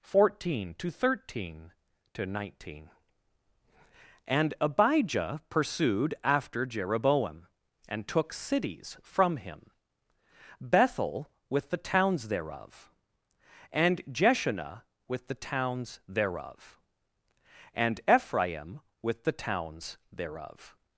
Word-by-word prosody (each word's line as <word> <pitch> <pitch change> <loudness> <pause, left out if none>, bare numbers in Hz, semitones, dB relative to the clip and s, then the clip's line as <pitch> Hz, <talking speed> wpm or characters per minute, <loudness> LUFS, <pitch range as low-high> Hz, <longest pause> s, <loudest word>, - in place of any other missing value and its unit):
Fourteen 180 - +3
to 175 - -4
thirteen 100 - -3 0.4
to - - -3
nineteen 95 -6 -9 1.4
And 150 +3 +2
Abijah 200 - +3
pursued 150 -3 +1
after 130 -2 +2
Jeroboam, 110 - 0 0.4
and 105 0 -6
took 160 -2 0
cities 280 0 -4
from 180 -4 +3
him, 95 - -14 0.9
Bethel 65 - +3 0.2
with 140 +2 -1
the 180 - -1
towns 185 - +2
thereof, 80 -8 -7 0.8
and 175 +3 +4
Jeshanah 130 -4 +2 0.2
with 125 0 -6
the 135 - -5
towns 125 -2 -4
thereof, 95 -3 -4 0.9
and 115 -3 0
Ephraim 90 - +3 0.2
with 115 0 -3
the 160 - +2
towns 80 -6 -6 0.2
thereof. - - -10
125 Hz, 90 wpm, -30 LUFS, 95-155 Hz, 1.4 s, and